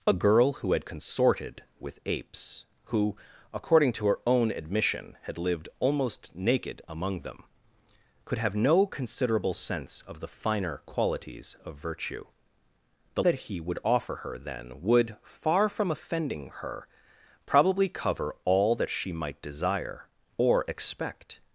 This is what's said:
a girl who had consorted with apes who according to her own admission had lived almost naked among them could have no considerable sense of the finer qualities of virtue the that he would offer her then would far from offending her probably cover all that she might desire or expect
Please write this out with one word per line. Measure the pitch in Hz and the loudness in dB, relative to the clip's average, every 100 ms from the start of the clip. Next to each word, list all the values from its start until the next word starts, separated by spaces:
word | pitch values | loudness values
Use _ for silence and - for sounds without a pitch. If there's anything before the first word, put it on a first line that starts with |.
| - | 2
a | |
girl | 92 101 110 131 | 4 6 8 6
who | 139 95 | 2 0
had | 82 | 0
consorted | - 80 - - 127 - 65 - - _ | 0 -10 -6 4 4 4 -4 -12 -20 _
with | 69 - - | -12 -8 -4
apes | 78 - - - - - _ | -4 -4 -8 -8 -10 -16 _
who | - 110 104 101 - - - | -2 0 0 -2 -16 -20 -10
according | 107 - 160 139 | -10 4 4 4
to | - 107 | 2 0
her | 101 | 2
own | - 127 113 | 2 2 2
admission | - 80 101 - - 69 - | -2 -2 0 0 -2 -10 -12
had | - - | -10 -4
lived | 90 85 82 _ | -2 -2 -6 _
almost | 127 147 131 - - | 0 2 -2 -4 -14
naked | 87 98 131 - 58 - | -2 0 0 -2 -12 -10
among | 80 95 92 | -4 -2 -2
them | 69 - - _ _ _ _ _ _ _ | -6 -12 -20 _ _ _ _ _ _ _
could | - 117 | -8 -4
have | 113 | -2
no | 101 120 175 196 | 2 4 4 2
considerable | - 127 - 123 110 95 | -2 -6 -2 0 2 0
sense | 87 - 87 67 - - | 0 -2 -2 -6 -10 -10
of | 82 | -12
the | - | -12
finer | - 110 107 90 69 - | -6 -2 0 -2 -6 -6
qualities | - 104 78 - 58 - - | -2 0 -2 -6 -12 -14 -12
of | 87 73 | -12 -8
virtue | 78 80 - 64 - _ _ _ _ _ _ _ _ | -8 -6 -8 -8 -12 _ _ _ _ _ _ _ _
the | - | 2
that | 180 147 - | 2 2 -4
he | 92 | -6
would | 82 87 | -4 -2
offer | 107 120 - 69 | 2 2 0 -8
her | - 64 | -8 -8
then | 69 62 62 64 | -8 -8 -10 -6
would | 90 120 117 104 | 4 4 4 -4
far | - - 156 180 214 | -20 -6 0 2 2
from | - 190 | 0 -2
offending | 151 - 165 151 80 67 | -2 -4 -4 -2 -4 -8
her | - 67 53 - _ _ _ _ _ - | -8 -8 -8 -12 _ _ _ _ _ 2
probably | 139 170 190 196 | 4 6 2 0
cover | - 101 85 76 - | 0 -2 0 -4 -2
all | - 95 104 | 2 4 4
that | 117 90 | 2 0
she | - 95 | -2 -4
might | 82 76 71 | -4 -6 -6
desire | 76 73 90 95 60 50 - _ _ - | -10 -2 0 0 -4 -10 -16 _ _ 0
or | 123 104 - | 4 4 2
expect | - - - 156 - - - _ | -2 -2 -2 -6 -6 -18 -20 _